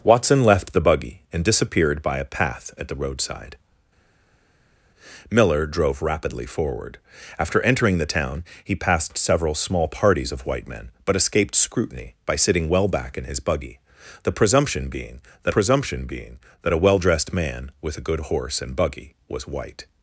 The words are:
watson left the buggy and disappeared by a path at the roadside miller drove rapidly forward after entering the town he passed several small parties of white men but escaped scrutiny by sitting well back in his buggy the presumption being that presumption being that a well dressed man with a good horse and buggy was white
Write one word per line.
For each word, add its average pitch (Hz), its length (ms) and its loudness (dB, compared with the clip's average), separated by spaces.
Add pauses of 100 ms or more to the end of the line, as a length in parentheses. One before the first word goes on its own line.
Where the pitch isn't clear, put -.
watson 123 400 6
left 101 300 6
the 92 80 4
buggy 73 400 2 (100)
and 82 140 -2
disappeared 78 560 2
by 69 160 -2
a 69 80 -4
path - 500 -4
at - 120 -12
the 73 80 -8
roadside 67 600 -8 (1800)
miller 85 340 4
drove 76 380 0
rapidly 73 420 -4
forward - 540 -6 (400)
after 82 240 0
entering 113 340 2
the 80 80 2
town 71 400 -4 (180)
he 98 120 -4
passed 85 420 0
several 82 380 0
small 85 340 -2
parties 73 420 2
of 67 140 -8
white 65 240 -6
men 57 220 -14 (160)
but 95 100 2
escaped - 380 2
scrutiny - 640 -4 (100)
by 78 100 -2
sitting 85 320 2
well 92 180 2
back 65 300 -4
in 64 80 -8
his 69 160 -8
buggy 67 380 -4 (460)
the 98 80 0
presumption 107 580 2
being 62 320 -10 (200)
that 85 120 -2
presumption 92 600 0
being 58 320 -12 (200)
that 87 120 0
a 82 40 2
well 98 220 6
dressed 85 340 0
man 69 380 -4 (100)
with 78 160 -6
a 64 80 -12
good 78 160 -2
horse 71 400 -4
and 64 140 -10
buggy - 400 -4 (140)
was - 180 -8
white - 380 -10 (180)